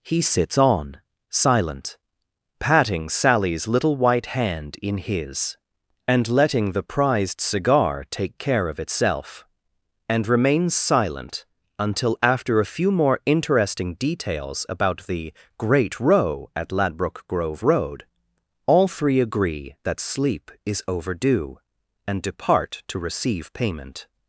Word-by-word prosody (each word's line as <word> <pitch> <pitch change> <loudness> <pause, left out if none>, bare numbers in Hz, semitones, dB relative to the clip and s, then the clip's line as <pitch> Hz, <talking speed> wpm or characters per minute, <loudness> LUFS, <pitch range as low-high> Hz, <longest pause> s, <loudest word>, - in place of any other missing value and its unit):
He 165 +1 0
sits 160 - +1
on, 90 - +3 0.3
silent, 70 - +1 0.6
patting 120 - +3
Sally's 95 - +2
little 125 +7 +2
white 125 -3 +2
hand 85 - -4
in 100 0 -3
his, 85 -8 -4 0.5
and 125 -2 +3
letting 125 -5 +3
the 100 0 -3
prized 130 -10 0
cigar 70 -1 +2
take - - -5
care - - 0
of - - -8
itself, - - -2 0.6
and 115 -1 0
remains 140 +8 +3
silent - - 0 0.3
until, 105 +3 -1
after 120 -2 +3
a 105 - +2
few 185 - -1
more 150 -8 +3
interesting 105 - +1
details 75 - -4
about 95 - -2
the 85 -5 -6 0.3
"great 120 -1 +2
row" - - +2
at - - -6
Ladbroke 90 -3 -2
Grove 80 -4 -4
Road, - - +1 0.6
all 185 +3 +6
three 145 -6 +1
agree 90 - -2
that - - -3
sleep 135 -5 -2
is 105 -1 -3
overdue, 90 - -1 0.5
and 100 -2 -3
depart - - -1
to - - -5
receive - - -4
payment. 75 - -6
110 Hz, 125 wpm, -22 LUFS, 90-130 Hz, 0.6 s, all